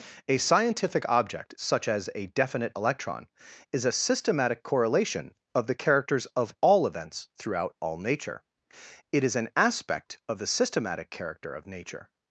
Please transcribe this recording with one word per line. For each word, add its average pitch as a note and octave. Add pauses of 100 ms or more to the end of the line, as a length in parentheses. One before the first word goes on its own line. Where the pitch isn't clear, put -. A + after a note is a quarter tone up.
(260)
A C3+
scientific G3+
object A#2
such -
as G#2
a G2+
definite B2+
electron G2 (440)
is B2
a B2
systematic C#3+
correlation A#2+ (180)
of A#2
the B2+
characters C#3 (100)
of A#2
all F3+
events D#2+
throughout F#2
all D#2+
nature. G#2+ (680)
It C#3
is A#2+
an A2+
aspect E3+ (100)
of G#2+
the G2
systematic G2
character D#2
of D2+
nature. F#2 (220)